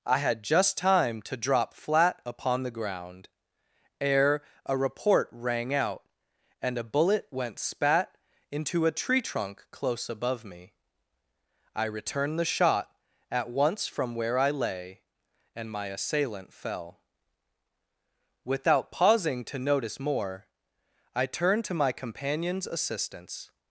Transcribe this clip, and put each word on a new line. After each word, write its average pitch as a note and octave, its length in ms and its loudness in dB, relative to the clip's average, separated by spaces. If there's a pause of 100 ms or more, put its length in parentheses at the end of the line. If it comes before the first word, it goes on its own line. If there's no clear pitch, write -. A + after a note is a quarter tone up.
I B2 120 2
had B2 260 0
just - 340 2
time D3+ 460 2
to - 140 -6
drop A#2+ 360 0
flat D#3+ 520 2
upon B2+ 380 -2
the B2+ 80 -4
ground, F#2 580 -6 (720)
ere C#3 420 4 (240)
a C3+ 100 0
report C3+ 560 2
rang A#2+ 420 -2
out, A#2 300 -2 (560)
and B2 180 -2
a A#2+ 60 -4
bullet D#3+ 460 2
went B2 300 -6
spat - 580 0 (340)
into D#3 360 0
a D#3+ 40 4
tree B3+ 300 0
trunk G2+ 480 -6
close - 400 -4
above A#2 340 -2
me. F2+ 300 -16 (1000)
I A2 100 0
returned C#3 540 -2
the E3+ 60 2
shot C3+ 500 2 (340)
at A#2+ 200 -2
once C#3+ 380 2
from B2 280 -2
where A#2 240 0
I C#3 100 4
lay, F#2+ 520 -4 (540)
and A2+ 140 -8
my G#2 180 -4
assailant G2+ 640 -4
fell. F2+ 480 -8 (1400)
"Without C3+ 480 2
pausing E3+ 540 2
to - 140 -6
notice C3 400 0
more, G#2+ 480 -4 (680)
I C3 140 0
turned F#3+ 380 0
to F#3 100 -4
my C#3+ 160 2
companion's D#3 720 -4
assistance. - 880 -8 (180)